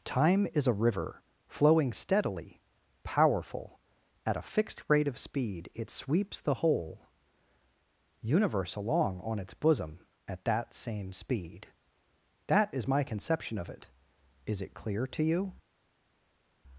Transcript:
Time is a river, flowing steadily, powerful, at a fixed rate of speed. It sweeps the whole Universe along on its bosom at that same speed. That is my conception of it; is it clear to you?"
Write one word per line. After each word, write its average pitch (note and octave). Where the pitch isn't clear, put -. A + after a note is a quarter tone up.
Time F#3
is C#3
a B2+
river, G2+
flowing D3
steadily, G2+
powerful, -
at G#2
a D#2
fixed -
rate D3
of B2+
speed. G2+
It A2
sweeps F#3+
the C#3
whole G#2
Universe A#2
along G#2+
on A2+
its F#2
bosom G2+
at F#2+
that A#2
same G2+
speed. F#2+
That G3+
is A#2
my C3+
conception A#2
of F2
it; -
is G2
it -
clear G#2+
to -
you?" F3